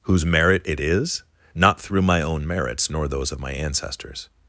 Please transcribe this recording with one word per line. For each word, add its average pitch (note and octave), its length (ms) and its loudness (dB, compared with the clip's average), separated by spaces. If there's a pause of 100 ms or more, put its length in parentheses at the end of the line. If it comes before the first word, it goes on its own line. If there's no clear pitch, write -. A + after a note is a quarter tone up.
Whose F2+ 220 4
merit E2+ 400 4
it D2 140 -4
is? F#2 440 0 (300)
Not F2+ 260 4
through G2 220 0
my F2+ 200 4
own D2+ 260 -2
merits C#2 420 -4
nor D2+ 180 -2
those C2+ 240 -4
of B1+ 80 -10
my C2 140 -8
ancestors. - 760 -8 (180)